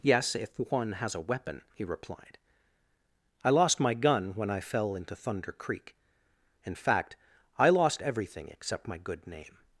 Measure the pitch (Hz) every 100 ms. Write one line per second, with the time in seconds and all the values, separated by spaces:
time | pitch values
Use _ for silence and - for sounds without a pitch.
0 | 139 120 - - 110 - 123 135 110 95
1 | 110 87 85 131 - 69 _ - 95 80
2 | - - - - _ _ _ _ _ _
3 | _ _ _ _ 131 147 175 - 127 117
4 | 147 123 95 95 101 98 - 117 104 95
5 | 87 98 - 101 - - - - - _
6 | _ _ _ _ _ _ - 90 - 101
7 | - - _ _ _ - 135 180 156 -
8 | 143 117 98 - 76 76 - - - 85
9 | 87 85 - 80 76 - _ _